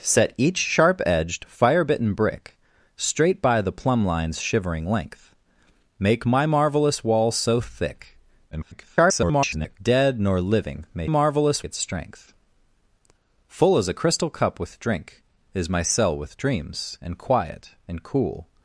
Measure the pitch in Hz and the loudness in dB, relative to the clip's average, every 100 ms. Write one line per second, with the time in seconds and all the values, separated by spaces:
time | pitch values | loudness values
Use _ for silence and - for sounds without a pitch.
0 | - - 101 - 139 185 - - 165 185 | 2 2 2 2 0 0 -2 4 4 2
1 | - 85 82 - - - 120 165 156 151 | 0 0 0 -6 -12 2 2 4 0 0
2 | 110 95 107 - - _ _ _ _ - | 0 0 0 -2 -18 _ _ _ _ -8
3 | - - 165 190 131 117 95 - 135 123 | -6 2 0 2 2 2 0 -2 0 2
4 | 98 82 80 80 - 113 90 80 82 110 | 2 0 -2 -4 -2 -2 -2 -4 -2 -4
5 | 73 - _ _ _ _ _ _ _ _ | -4 -16 _ _ _ _ _ _ _ _
6 | 98 117 120 127 151 151 151 147 147 - | 0 2 2 2 2 2 2 2 0 0
7 | 113 110 113 113 - 120 - - 76 - | 0 2 2 0 0 0 -2 -6 -6 -6
8 | - _ _ _ _ 80 - - _ - | -20 _ _ _ _ -10 -10 -16 _ 4
9 | 170 196 92 147 135 78 78 _ 95 127 | 4 4 2 2 0 -4 -8 _ 0 2
10 | 139 123 101 92 92 107 82 71 80 - | 2 2 0 2 2 0 0 -10 -12 -6
11 | - 151 151 143 147 143 - - - 92 | -2 0 2 2 0 0 -6 -10 -8 -8
12 | - - - _ _ _ _ _ _ _ | -10 -20 -20 _ _ _ _ _ _ _
13 | _ _ _ _ _ - 175 165 92 87 | _ _ _ _ _ 0 2 4 0 -2
14 | 165 - 165 - 107 - 85 - 120 92 | -2 -2 -4 -2 -4 -2 -12 -6 -4 -4
15 | - - _ _ _ 98 85 87 87 - | -8 -20 _ _ _ -6 -2 -2 -2 0
16 | 101 73 73 - 135 110 71 - - - | 0 0 -8 -4 -2 -2 -6 -10 -12 -12
17 | 85 87 - 123 85 - - _ - 85 | -10 -10 0 0 0 -12 -18 _ -12 -10
18 | - 139 92 55 - _ | -4 -2 -2 -6 -14 _